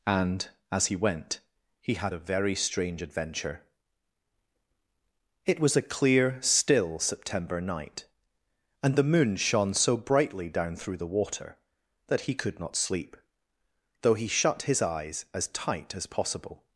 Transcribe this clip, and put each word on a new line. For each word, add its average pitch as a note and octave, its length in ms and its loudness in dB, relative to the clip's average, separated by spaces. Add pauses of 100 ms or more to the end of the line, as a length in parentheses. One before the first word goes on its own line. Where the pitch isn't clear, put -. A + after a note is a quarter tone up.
And, F#2 440 0 (220)
as F#2+ 160 0
he G2+ 80 -2
went, F2 440 -2 (400)
he A#2+ 160 -2
had G2 180 -2
a F2 80 -6
very F#2+ 360 0
strange F2+ 460 -2
adventure. D#2+ 640 -6 (1800)
It F3 140 2
was D3 180 4
a C#3 40 6
clear C3 600 4
still F2 580 2
September F2 640 -4
night, F2 440 -6 (760)
and C3+ 120 4
the C#3+ 80 4
moon C#3+ 340 4
shone G2+ 360 2
so A#2+ 240 2
brightly A2 520 0
down E2+ 260 -2
through F#2 220 -6
the E2+ 100 -6
water, - 500 -4 (500)
that B2+ 140 0
he C3+ 140 -4
could - 240 -4
not E2+ 160 -8
sleep, - 420 -4 (840)
though A#2 140 6
he A2 120 -4
shut - 360 0
his C3+ 180 2
eyes D#2 520 -4
as F2+ 160 -4
tight - 460 -6
as F2+ 120 -8
possible. - 560 -6 (140)